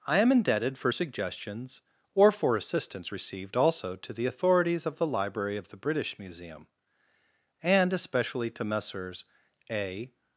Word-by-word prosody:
I - - +4
am 225 +5 +7
indebted 135 - +3
for 125 - +1
suggestions 125 -5 -5 0.3
or 205 +2 +9
for 205 - +1
assistance 105 - -3
received 95 +3 -6
also 130 - +2
to 95 - -11
the 120 +2 -3
authorities 170 +4 +2
of 160 -1 -4
the 165 - +1
Library 100 -3 -2
of 95 - -11
the 100 - -17
British 145 +8 -2
Museum, 85 -5 -14 0.9
and 185 +1 +5
especially 125 -8 -1
to 120 - -6
Messrs. 95 -4 -4 0.4
A. 105 +3 -5
120 Hz, 145 wpm, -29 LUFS, 100-170 Hz, 0.9 s, or